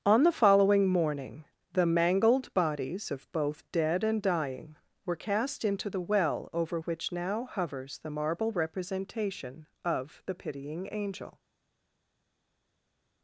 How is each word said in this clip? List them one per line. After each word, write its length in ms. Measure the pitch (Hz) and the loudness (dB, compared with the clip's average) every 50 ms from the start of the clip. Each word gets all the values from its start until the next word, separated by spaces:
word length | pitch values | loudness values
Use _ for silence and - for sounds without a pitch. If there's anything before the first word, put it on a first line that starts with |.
| _ | _
On 200 | 208 208 240 285 | 6 6 6 6
the 80 | 339 | 4
following 560 | 320 - 233 202 196 202 196 196 208 202 196 | 4 6 6 8 8 8 6 6 4 4 4
morning 580 | 190 180 180 165 151 147 143 135 - 113 151 151 _ _ _ _ _ - | 4 4 2 2 2 -2 -4 -8 -10 -12 -14 -16 _ _ _ _ _ 0
"the 120 | 185 175 | 0 2
mangled 640 | 170 165 170 170 175 185 196 214 226 247 269 254 - _ | 2 2 2 2 2 2 4 4 4 4 2 0 -2 _
bodies 580 | 190 170 156 151 143 131 135 160 214 - - | 0 0 0 0 -2 -4 -4 -6 -6 -6 -6
of 180 | 143 135 - _ - | -6 -8 -8 _ -4
both 360 | 160 147 147 151 - _ _ - | -2 0 0 -2 -6 _ _ 0
dead 280 | 170 156 156 165 185 | 0 2 2 0 0
and 200 | 214 220 220 214 | 0 0 -2 0
dying" 560 | - 196 180 165 147 135 131 127 - 147 156 _ _ _ _ _ _ | 0 0 0 0 -2 -4 -6 -8 -12 -16 -18 _ _ _ _ _ _
were 140 | 180 175 | -6 -6
cast 480 | - - 220 202 214 240 277 - - - | -4 -2 -2 0 0 0 -2 -4 -2 -2
into 240 | 202 202 190 - 208 | -2 -2 -2 -4 -4
the 100 | 190 190 | -4 -4
well 480 | 175 175 208 202 175 147 127 107 - - - | -2 0 2 2 2 2 0 -2 -6 -4 -2
over 260 | 170 165 156 175 | -2 -2 0 -2
which 340 | 165 160 - 165 165 - - | -4 -2 -4 -4 -4 -6 -6
now 360 | 175 175 175 185 202 226 262 | -4 -4 -2 -2 -4 -4 -6
hovers 500 | 247 - 208 175 147 147 131 131 139 - | -6 -4 -4 -4 -2 -4 -8 -8 -10 -14
the 140 | - - 156 | -10 -8 -6
marble 420 | 147 151 151 156 170 - 220 226 | -4 -2 -2 -2 0 0 -2 -2
representation 1160 | 208 185 160 160 _ 190 180 - 196 190 196 196 - 226 214 196 - - - 127 135 151 151 _ _ _ - | 0 0 -2 -2 _ -6 -6 -4 -4 -4 -4 -6 -4 -4 -4 -4 -4 -6 -10 -10 -10 -12 -18 _ _ _ -4
of 360 | 170 160 131 131 151 - - _ | -2 -2 -2 -4 -6 -14 -12 _
the 80 | - 180 | -8 -8
Pitying 560 | - - 170 135 139 139 147 156 170 190 - | -6 -6 -8 -8 -6 -8 -8 -6 -6 -6 -6
Angel. 420 | - 214 208 202 190 - - - - _ _ _ _ _ _ _ _ _ _ _ _ _ _ _ _ _ _ _ _ _ _ _ _ _ _ _ _ _ _ _ _ _ _ _ _ _ | -6 -4 -4 -6 -6 -8 -12 -12 -14 _ _ _ _ _ _ _ _ _ _ _ _ _ _ _ _ _ _ _ _ _ _ _ _ _ _ _ _ _ _ _ _ _ _ _ _ _